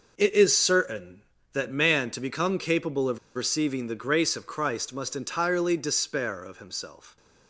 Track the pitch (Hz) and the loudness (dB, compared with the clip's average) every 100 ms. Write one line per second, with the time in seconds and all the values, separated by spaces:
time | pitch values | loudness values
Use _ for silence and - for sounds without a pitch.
0 | _ - 202 208 196 - - 185 - 110 | _ 2 4 6 6 6 4 4 2 -6
1 | 90 92 _ _ _ 139 123 135 160 151 | -10 -20 _ _ _ -4 -4 2 4 4
2 | 120 - 131 147 180 190 160 165 165 139 | 0 -4 -6 -2 0 0 0 0 0 -2
3 | 131 113 _ 127 113 156 151 131 120 110 | -2 -2 _ -6 -2 0 0 -2 -4 -6
4 | 120 156 160 117 - - 147 113 - 127 | 0 2 2 -2 -8 -4 -2 -2 -6 -6
5 | 131 139 123 - 175 175 175 170 143 - | -6 -6 -6 -2 0 2 2 0 0 -2
6 | - 143 120 92 92 92 98 - 85 78 | -2 -2 -4 -6 -10 -14 -12 -10 -12 -16
7 | - _ _ _ | -20 _ _ _